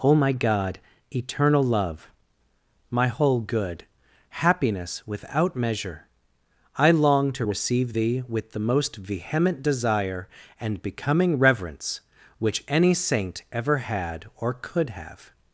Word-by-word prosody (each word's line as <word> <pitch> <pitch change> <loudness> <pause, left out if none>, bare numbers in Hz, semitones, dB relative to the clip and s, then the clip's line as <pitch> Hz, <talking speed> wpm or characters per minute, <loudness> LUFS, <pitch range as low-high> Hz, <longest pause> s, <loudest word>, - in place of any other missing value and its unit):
O 145 +3 +7
my 140 -3 +4
God, 110 -7 0 0.4
Eternal 145 +3 +3
Love, 100 -10 -1 0.8
my 125 +1 +2
whole 130 +1 +2
Good, 105 -7 -4 0.4
Happiness 110 - 0
without 145 - -2
measure, 110 -8 -4 0.7
I 155 +4 +7
long 140 -3 +4
to 130 -2 -3
receive 120 +3 -1
Thee 115 +3 0
with 110 -1 -5
the 105 - -7
most 135 +5 0
vehement 135 - -2
desire 105 -9 0 0.3
and 110 -5 -5
becoming 150 - +1
reverence 115 - +2 0.4
which 110 -2 -1
any 170 +5 +5
Saint 110 - -1
ever 120 +6 +1
had 95 - -5
or 120 +2 -2
could 155 +5 -3
have. 85 -4 -14
120 Hz, 125 wpm, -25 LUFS, 105-140 Hz, 0.8 s, O